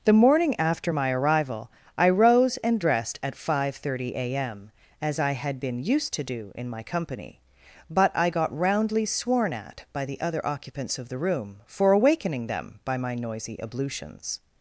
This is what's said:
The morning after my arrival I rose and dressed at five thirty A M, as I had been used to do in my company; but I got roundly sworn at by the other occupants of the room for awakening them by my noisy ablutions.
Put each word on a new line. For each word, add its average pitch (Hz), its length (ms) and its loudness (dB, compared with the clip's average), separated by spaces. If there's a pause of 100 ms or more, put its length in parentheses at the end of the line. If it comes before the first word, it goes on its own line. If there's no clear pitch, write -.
The 214 100 6
morning 277 460 6
after 160 340 0
my 139 180 0
arrival 131 600 0 (280)
I 175 100 6
rose 240 500 6
and 233 220 0
dressed 127 420 0
at 139 140 -6
five 139 400 -2
thirty 127 400 -4
A 127 180 -4
M, 107 380 -6 (300)
as 151 180 -2
I 143 120 0
had 135 280 -4
been 123 200 -4
used 240 360 -2
to 147 80 -6
do 117 300 -6
in 123 160 -8
my 113 140 -10
company; 131 580 -6 (480)
but 185 240 2
I 175 160 2
got 160 260 -2
roundly 208 520 0
sworn 233 460 -2
at 101 400 -10
by 139 120 -4
the 135 160 -8
other 160 240 -4
occupants 139 540 -6
of 120 100 -12
the 127 80 -6
room 120 480 -4
for 196 280 4
awakening 202 520 4
them 90 400 -6
by 131 140 0
my 123 160 -2
noisy 113 440 -6
ablutions. 117 800 -8 (220)